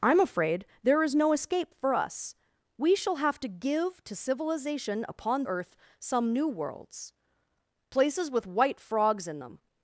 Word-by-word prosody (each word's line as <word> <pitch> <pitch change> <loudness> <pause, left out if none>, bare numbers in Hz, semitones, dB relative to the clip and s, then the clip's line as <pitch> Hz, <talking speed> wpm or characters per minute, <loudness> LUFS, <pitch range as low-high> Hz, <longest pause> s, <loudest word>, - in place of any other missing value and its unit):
I'm 290 - +7
afraid 175 - +2 0.2
there 285 +5 +6
is 310 -3 +1
no 305 +1 +5
escape 340 +3 -1
for 265 0 +2
us: - - -2 0.4
we 345 +6 +5
shall 390 -3 -1
have 290 0 +1
to 260 - -4
give 300 - -2
to 210 - -10
civilization 275 - -3
upon 250 +5 -2
earth 180 0 -5 0.2
some 240 -3 0
new 285 +6 +1
worlds. 295 - -8 0.8
Places 290 +5 +2
with 235 -5 -1
white 235 +9 +2
frogs 215 -3 +1
in 150 -4 -8
them. 125 - -15
270 Hz, 160 wpm, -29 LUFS, 215-305 Hz, 0.8 s, I'm